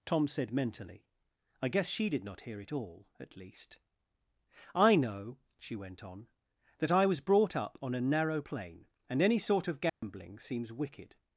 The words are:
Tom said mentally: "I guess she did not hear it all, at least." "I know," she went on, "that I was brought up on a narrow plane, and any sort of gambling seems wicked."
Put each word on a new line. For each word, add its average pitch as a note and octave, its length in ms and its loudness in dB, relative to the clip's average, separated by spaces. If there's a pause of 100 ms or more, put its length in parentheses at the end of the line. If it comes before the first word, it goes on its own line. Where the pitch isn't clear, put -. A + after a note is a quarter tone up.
Tom D#3 220 4
said B2 240 -2
mentally: A2 540 -4 (560)
"I C3 80 0
guess F3 180 0
she G#3+ 220 -2
did C3+ 160 -2
not G2 180 -12
hear G#2+ 180 -10
it G2+ 120 -10
all, G2+ 380 -8 (100)
at - 160 -14
least." - 420 -18 (960)
"I G#3 220 8
know," A2 420 0 (200)
she - 180 -8
went F#2 260 -10
on, G2 260 -12 (500)
"that D#3 120 -2
I F#3+ 160 6
was F#3 140 2
brought G3 340 4
up - 260 -4
on B2+ 140 -4
a B2 60 0
narrow D#3 420 2
plane, F#2+ 480 -8 (220)
and C3 120 2
any A3 160 6
sort F#3+ 300 2
of D3 140 -4
gambling G2 580 -6
seems A#2 320 -6
wicked." B2+ 460 -8 (200)